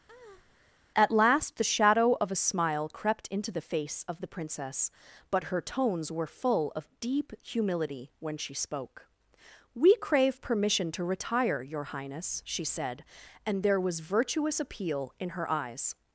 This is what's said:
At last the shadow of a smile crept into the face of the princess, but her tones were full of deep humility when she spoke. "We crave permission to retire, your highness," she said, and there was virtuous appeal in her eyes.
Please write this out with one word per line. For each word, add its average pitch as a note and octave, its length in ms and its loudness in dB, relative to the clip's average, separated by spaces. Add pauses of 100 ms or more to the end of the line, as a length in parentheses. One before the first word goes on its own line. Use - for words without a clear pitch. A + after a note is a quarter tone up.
(960)
At G#3+ 140 6
last A3+ 460 4
the A3 80 0
shadow A3+ 560 6
of F#3+ 100 0
a F#3+ 60 -2
smile D#3 520 0
crept - 400 -4
into G3+ 220 -4
the E3 120 -4
face - 500 -4
of E3 100 -8
the - 80 -8
princess, D#3 600 -6 (400)
but F#3 140 2
her F3 180 -2
tones F3+ 500 0
were D#3+ 140 -2
full F#3 500 0
of - 120 -8 (120)
deep C4+ 400 -2
humility D#3+ 760 -2
when D#3 180 -4
she - 180 -8
spoke. - 540 -8 (640)
"We E4+ 220 6
crave C4+ 460 2
permission G#3 520 0
to F3+ 120 -4
retire, F#3 580 0
your C#3+ 220 -6
highness," C#3 600 -8
she - 200 -6
said, C3 400 -6 (420)
and G3 160 -2
there G3+ 160 4
was F3+ 220 -2
virtuous A#3+ 580 0
appeal D#3+ 640 -4
in F3+ 80 -4
her E3+ 200 -6
eyes. C3 460 -4 (200)